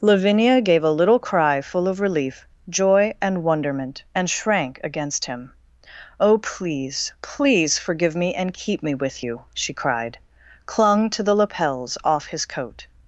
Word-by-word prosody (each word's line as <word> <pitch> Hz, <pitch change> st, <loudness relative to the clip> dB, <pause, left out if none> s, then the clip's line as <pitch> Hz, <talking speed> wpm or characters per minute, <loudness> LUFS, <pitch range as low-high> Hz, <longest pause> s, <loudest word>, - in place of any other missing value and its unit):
Lavinia 210 Hz, +5 st, +5 dB
gave 170 Hz, -7 st, +3 dB
a 160 Hz, -, +3 dB
little 175 Hz, +10 st, +5 dB
cry 150 Hz, -, +1 dB
full 180 Hz, +6 st, -3 dB
of 190 Hz, 0 st, -2 dB
relief, 150 Hz, -10 st, -2 dB, 0.2 s
joy 195 Hz, +3 st, +3 dB
and 190 Hz, -3 st, -1 dB
wonderment, 145 Hz, -4 st, -2 dB
and 185 Hz, -1 st, 0 dB
shrank 175 Hz, -, 0 dB
against 145 Hz, -2 st, -3 dB
him. 125 Hz, 0 st, -11 dB, 0.7 s
"Oh, 215 Hz, +2 st, +5 dB
please, 140 Hz, -10 st, -5 dB
please 220 Hz, -, +2 dB
forgive 170 Hz, -2 st, -1 dB
me 175 Hz, +1 st, -1 dB
and 185 Hz, 0 st, -3 dB
keep 195 Hz, +1 st, -5 dB
me 150 Hz, -2 st, -2 dB
with 135 Hz, -1 st, -5 dB
you!" 120 Hz, -2 st, -7 dB
she -, -, -3 dB
cried, 115 Hz, 0 st, -3 dB, 0.5 s
clung 215 Hz, 0 st, +3 dB
to 215 Hz, +1 st, -2 dB
the 205 Hz, 0 st, +4 dB
lapels 150 Hz, -, -1 dB
off 150 Hz, -2 st, +1 dB
his -, -, -4 dB
coat. -, -, -10 dB
175 Hz, 155 wpm, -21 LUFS, 145-205 Hz, 0.7 s, Lavinia